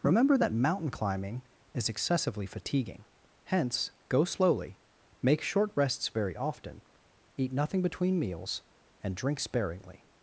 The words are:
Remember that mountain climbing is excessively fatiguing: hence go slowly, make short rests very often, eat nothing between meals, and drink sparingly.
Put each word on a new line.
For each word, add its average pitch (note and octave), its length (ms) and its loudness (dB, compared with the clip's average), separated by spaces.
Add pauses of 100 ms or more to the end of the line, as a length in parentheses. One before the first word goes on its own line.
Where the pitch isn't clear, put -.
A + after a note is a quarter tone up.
Remember B3 340 6
that A#3 160 2
mountain D3 360 2
climbing G2 540 -2 (320)
is A#2 120 -2
excessively A2 600 -2
fatiguing: - 580 -4 (400)
hence D3 460 0 (160)
go C3+ 160 4
slowly, C#3+ 560 0 (420)
make C#3 200 4
short G#3 340 0
rests - 320 0
very G2+ 300 -2
often, A#2 460 -6 (540)
eat C3 140 -2
nothing D3 320 0
between F3+ 340 0
meals, F#2+ 460 -4 (400)
and F#2+ 140 -2
drink C#3+ 240 -2
sparingly. F#2 640 -4 (180)